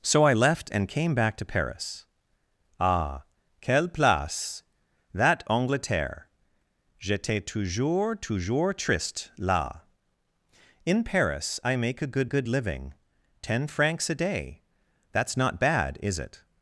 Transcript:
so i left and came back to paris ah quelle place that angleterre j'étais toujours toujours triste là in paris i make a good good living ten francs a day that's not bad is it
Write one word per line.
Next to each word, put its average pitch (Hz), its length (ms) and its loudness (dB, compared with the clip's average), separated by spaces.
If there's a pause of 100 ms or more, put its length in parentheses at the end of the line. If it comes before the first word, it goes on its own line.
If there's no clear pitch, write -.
so - 220 6
i 147 100 8
left 131 380 2
and 101 160 0
came 160 260 0
back 113 240 2
to - 80 -8
paris - 600 -4 (760)
ah 82 440 0 (380)
quelle 143 260 2
place 107 760 0 (500)
that 139 340 2
angleterre 120 800 0 (720)
j'étais 101 460 -2
toujours 139 720 -2
toujours 113 540 -2
triste - 640 -4
là 87 440 0 (1040)
in 208 180 2
paris 87 600 0
i 127 120 0
make 120 260 0
a 151 60 -2
good 131 240 -2
good 127 240 -2
living 85 460 -4 (480)
ten 127 260 -2
francs 156 420 0
a 156 60 0
day 120 460 -4 (500)
that's - 260 0
not 127 220 0
bad 117 420 2
is 92 180 -2
it - 240 -12 (180)